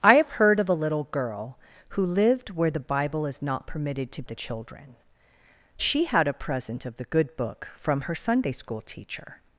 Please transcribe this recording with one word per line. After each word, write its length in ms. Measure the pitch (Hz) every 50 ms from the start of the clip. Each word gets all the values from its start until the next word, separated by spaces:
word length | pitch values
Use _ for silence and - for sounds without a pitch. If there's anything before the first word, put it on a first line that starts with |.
| -
I 120 | 202 240
have 160 | 294 320 -
heard 280 | - - 220 208 208 202
of 80 | 202
a 60 | 180 180
little 300 | 156 151 156 151 151 147 -
girl 460 | - 143 127 117 107 101 107 127 131 - - - - - _ -
who 140 | - - 190
lived 460 | 175 175 196 208 226 262 254 - -
where 220 | 185 165 165 160
the 80 | 147 151
Bible 480 | 127 - 143 139 147 147 151 156 151
is 140 | 143 131 -
not 260 | 147 143 135 - -
permitted 440 | - - 156 147 143 139 135 131 123 -
to 100 | -
the 120 | 127 -
children. 640 | 117 - - - 123 113 113 - - - 143 139 120 _ _ _ _ _ _ _ _ _ _ _ _ _ _ _ _ -
She 240 | - - - 285 339
had 220 | - 254 175 151
a 60 | 143 139
present 520 | - - - 139 127 - - 120 123 -
of 100 | 127 117
the 80 | - 123
good 320 | _ - 160 156 135 -
Book 320 | - 123 107 - _ - - - -
from 200 | - - 143 139
her 140 | 131 - 165
Sunday 380 | - - - 233 254 247 139 123
School 260 | - - - 113 110
teacher. 640 | - - - - - _ - - - - - - _ _ _